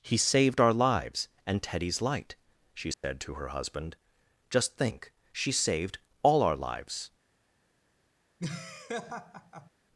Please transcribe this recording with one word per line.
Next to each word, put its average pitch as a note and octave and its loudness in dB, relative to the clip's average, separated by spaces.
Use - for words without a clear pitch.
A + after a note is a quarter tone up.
'He - 0
saved C3+ 4
our A#2 8
lives A2+ 2
and G2 0
Teddy's F2 -4
light,' C3 -4
she - -8
said C2+ -6
to C#2+ -10
her C#2+ -8
husband. C#2 -6
'Just - 2
think, - -4
she - -4
saved F#2 -2
all D3 6
our E2 4
lives.' B1 -8